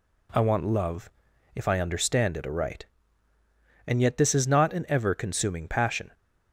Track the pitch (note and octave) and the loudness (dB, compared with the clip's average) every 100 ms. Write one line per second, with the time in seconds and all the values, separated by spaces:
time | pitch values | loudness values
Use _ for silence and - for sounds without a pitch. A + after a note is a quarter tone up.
0 | _ _ _ A#2 A2 G#2+ F2+ A2 F2 F2 | _ _ _ 0 2 2 0 0 -2 -6
1 | - _ _ _ _ - - F#2 F2 E2+ | -12 _ _ _ _ -6 0 0 0 -2
2 | - B2+ G#2+ D#2+ C2+ D#2+ C#2+ - - _ | 0 0 0 -2 -6 -4 -4 -6 -18 _
3 | _ _ _ _ _ _ _ _ - B2 | _ _ _ _ _ _ _ _ -2 2
4 | B2 - D3 C#3+ B2+ C#3+ D#3 F3+ - C#3+ | 2 4 2 2 4 4 4 0 -2 0
5 | G#2+ F2+ G#2 - G#2+ E2+ E2 - A#2 - | 0 -2 -4 -2 -2 -4 -4 -2 0 -2
6 | - _ _ _ _ | -10 _ _ _ _